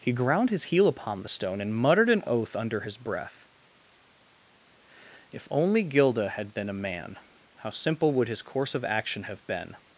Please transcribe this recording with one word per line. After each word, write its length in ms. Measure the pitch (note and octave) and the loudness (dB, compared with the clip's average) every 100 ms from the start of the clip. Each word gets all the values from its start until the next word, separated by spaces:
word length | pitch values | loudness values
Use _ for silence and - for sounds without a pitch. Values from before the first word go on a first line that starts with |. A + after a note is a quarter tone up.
He 100 | - | 0
ground 380 | A#2+ B2+ E3+ B3 | 2 2 4 2
his 140 | G3+ | 0
heel 220 | - E3+ G3 | 2 4 4
upon 340 | - - G2+ | 2 -8 -6
the 80 | E2+ | -4
stone 340 | - G2 G2 | -2 -2 -2
and 140 | G#2 | -2
muttered 340 | A2 C3+ F3+ A3+ | 2 4 4 4
an 140 | A3 | 2
oath 300 | - A#2+ G#2+ | 2 -2 0
under 260 | G2+ A2+ G#2+ | -4 -4 -4
his 160 | F2 - | -6 -8
breath. 380 | A#2+ F2+ - - - _ _ _ _ _ _ _ _ _ _ _ _ _ _ - - - - | -6 -6 -6 -16 -20 _ _ _ _ _ _ _ _ _ _ _ _ _ _ -20 -20 -20 -16
If 160 | A#2+ - | -16 -2
only 320 | C#3+ F3 A3 | 0 2 2
Gilda 480 | E3+ C#3 C#3 A2+ G2 - | 4 6 6 4 -2 -4
had 180 | G#2 | -6
been 140 | G#2 G#2 | -6 -4
a 140 | G2 | -4
man 340 | G2 F2 - - - - _ - | -4 -6 -10 -16 -20 -20 _ -12
how 80 | A2 | -10
simple 440 | - D#3+ D#3 D#3+ | -4 -2 2 2
would 140 | C3 A2+ | 2 0
his 120 | A2 | -4
course 320 | - C3 C3+ | -4 -4 -2
of 120 | C3 | -4
action 400 | A2 G#2+ - - | -2 -2 -2 -8
have 200 | G2 G2 - | -8 -12 -6
been. 260 | F#2 E2+ - _ | -6 -8 -16 _